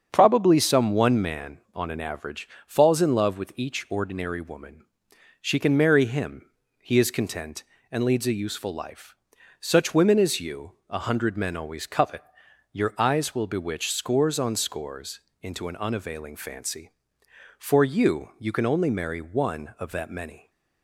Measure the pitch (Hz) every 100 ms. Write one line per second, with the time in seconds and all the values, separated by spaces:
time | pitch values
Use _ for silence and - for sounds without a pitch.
0 | _ - 214 233 185 156 - 135 117 104
1 | 117 120 90 76 71 73 _ 90 85 80
2 | 78 73 73 73 - - _ - 156 156
3 | 170 117 104 95 95 - 127 - - 101
4 | 98 95 90 87 80 73 71 76 _ _
5 | _ _ _ _ - 139 151 143 160 147
6 | 123 139 90 69 _ _ _ _ - 123
7 | 117 - 104 87 78 78 _ _ _ 120
8 | 123 127 123 107 104 - 101 80 73 73
9 | - _ _ _ - _ - 170 - 160
10 | 190 214 185 - 82 69 73 _ _ 95
11 | 110 117 117 101 95 85 78 80 - -
12 | 143 - _ _ _ _ _ 95 104 -
13 | 120 151 147 127 104 101 85 78 - -
14 | - 127 151 147 123 110 - 82 73 67
15 | 69 - _ _ 92 87 87 87 107 113
16 | 85 78 76 76 - 65 - 80 82 _
17 | _ _ _ - - _ - 143 139 170
18 | 220 76 69 _ 110 107 117 160 170 98
19 | 85 82 80 110 131 80 76 - 87 87
20 | 80 90 82 76 _ _ _ _